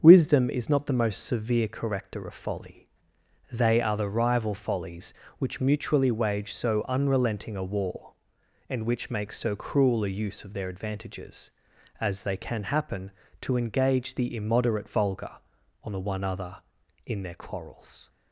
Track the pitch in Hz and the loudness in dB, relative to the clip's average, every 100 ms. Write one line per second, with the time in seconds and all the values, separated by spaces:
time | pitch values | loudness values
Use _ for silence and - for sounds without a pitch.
0 | 160 185 151 139 123 131 117 143 143 127 | 12 12 10 4 4 -2 0 0 2 0
1 | 113 - - 117 110 120 110 - 113 98 | 0 -2 -4 -4 0 0 0 -4 -4 -4
2 | - 107 92 - - 85 85 - _ _ | -6 -10 -10 -8 -6 -6 -8 -20 _ _
3 | _ _ _ _ _ 117 117 113 113 107 | _ _ _ _ _ 0 4 4 2 0
4 | 101 107 120 123 110 101 - 95 90 85 | 0 0 2 2 0 -4 -2 -2 -4 -8
5 | - - - - 127 - 131 147 - 143 | -10 -10 -20 -6 -6 0 0 0 2 2
6 | 135 113 110 104 107 - 120 107 - 131 | 2 2 0 -2 -4 -4 0 -2 0 -2
7 | 143 135 123 107 - 101 95 101 95 - | 2 2 0 -2 -6 -6 -4 -2 -2 -6
8 | - _ _ _ _ _ _ 120 110 120 | -14 _ _ _ _ _ _ -4 -2 -2
9 | - 110 101 - 113 104 - 143 131 117 | -2 -6 -4 -4 -4 -4 0 4 4 4
10 | 101 95 107 - 98 104 92 92 107 107 | 0 -2 -4 -4 -8 -6 -6 -6 -8 -8
11 | 101 - 57 - - _ _ _ - - | -10 -12 -10 -10 -12 _ _ _ -20 -4
12 | 110 98 101 98 - 117 95 147 - 95 | -4 -2 -4 -4 -4 -6 -2 -4 -2 -8
13 | 98 - _ - - 123 117 131 135 131 | -8 -16 _ -10 -2 -2 0 0 2 2
14 | - - 123 117 104 120 120 107 - 117 | -2 -4 -4 -4 0 2 2 -2 -2 0
15 | 101 95 - - _ _ _ _ - 95 | 0 -2 -8 -14 _ _ _ _ -8 -4
16 | 98 95 98 92 90 90 _ _ _ _ | -4 -2 -2 -4 -6 -12 _ _ _ _
17 | - 104 95 82 - 90 80 - - - | -8 -6 -6 -10 -8 -8 -10 -16 -18 -16
18 | - _ _ | -16 _ _